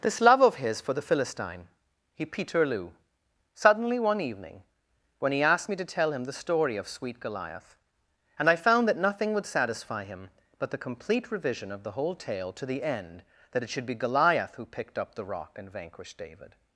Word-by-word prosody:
This 225 -1 0
love 240 +3 +9
of 250 -4 +8
his 110 -1 -3
for - - -3
the - - -2
Philistine 90 0 -2 0.5
he 155 - -5
peterloo 155 - -1 0.6
suddenly 235 +3 +5
one 210 -2 +2
evening 110 - -8 0.6
when 135 - +1
he 140 +1 +2
asked 170 +6 +4
me 200 - -1
to 190 -1 -6
tell 165 -3 0
him 135 -4 -5
the 135 +2 -8
story 160 -8 +1
of 100 -2 -6
"Sweet 120 -2 -9
Goliath," - - -10 0.6
and 150 +3 +5
I 165 - +8
found 230 +6 +5
that 210 - +3
nothing 200 +3 0
would 205 -1 -1
satisfy 115 - -2
him 95 -1 -15 0.3
but - - -5
the - - -7
complete 170 - -2
revision 120 - -4
of 100 0 -11
the 110 - -8
whole 140 - -3
tale 95 - -7
to 140 - -10
the 130 +1 -4
end 90 - -5 0.3
that 125 - -1
it 120 - -8
should 135 -3 -5
be 125 -2 -7
Goliath 140 +8 +3
who - - -11
picked - - -11
up - - -5
the - - -9
rock - - -9
and - - -14
vanquished - - -14
David. - - -16
150 Hz, 200 wpm, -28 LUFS, -, 0.6 s, love